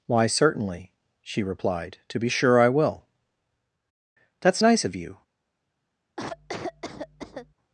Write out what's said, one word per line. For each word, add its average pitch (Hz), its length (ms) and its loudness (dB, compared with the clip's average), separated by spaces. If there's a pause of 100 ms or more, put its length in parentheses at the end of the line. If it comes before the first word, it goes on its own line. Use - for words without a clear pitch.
"Why, 113 200 4
certainly," 101 640 -2 (280)
she - 220 -4
replied. 90 560 -4 (100)
"To 120 100 -6
be 117 80 -2
sure, 123 320 4
I 120 100 6
will!" 131 360 0 (1300)
"That's 185 240 2
nice 226 220 4
of - 120 -4
you. 92 220 -12 (2500)